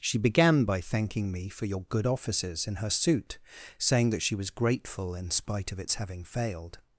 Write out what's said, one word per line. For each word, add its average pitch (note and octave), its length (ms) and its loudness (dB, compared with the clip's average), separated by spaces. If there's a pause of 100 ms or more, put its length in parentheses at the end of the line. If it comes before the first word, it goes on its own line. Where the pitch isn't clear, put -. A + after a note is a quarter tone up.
She - 140 -2
began C3+ 480 6
by F#2+ 160 2
thanking G#2 500 -2
me F#2 160 -6
for G#2+ 200 -6
your F#2+ 160 -4
good A2 240 0
offices G#2 600 -2
in G#2 100 -4
her G#2+ 140 -4
suit, - 480 0 (400)
saying A#2+ 340 4
that G2 100 0
she - 120 0
was G2 160 -4
grateful A#2 640 -2
in F2+ 160 -8
spite - 440 -4
of F#2+ 60 -8
its - 160 -4
having F2+ 280 -8
failed. F2 560 -6 (200)